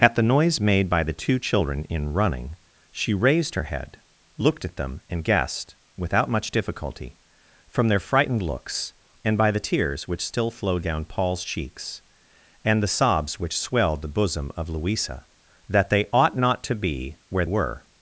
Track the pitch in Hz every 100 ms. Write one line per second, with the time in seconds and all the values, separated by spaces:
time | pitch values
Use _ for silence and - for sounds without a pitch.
0 | 117 - 113 135 165 151 104 98 92 85
1 | 78 78 - 127 - 104 73 69 78 80
2 | 73 80 104 65 64 - _ _ _ -
3 | - 101 120 165 151 - 73 71 67 -
4 | _ _ _ - 117 - 90 - 67 67
5 | _ 85 78 98 65 - - - _ -
6 | 92 101 123 110 - 117 - - 69 -
7 | 64 - _ _ _ _ _ - 113 101
8 | - 131 147 117 87 - - - - _
9 | _ _ 110 107 107 104 - 160 78 71
10 | - 87 - - 117 - 98 90 85 78
11 | 76 - 92 90 - - 67 - - -
12 | _ _ _ _ _ _ 110 110 104 -
13 | 131 85 76 - 85 - - 123 92 76
14 | 76 76 101 80 71 - 80 80 87 110
15 | - 65 _ _ _ _ - 101 95 101
16 | 104 123 156 127 127 123 - 113 98 67
17 | 65 78 _ 92 82 104 67 - _ _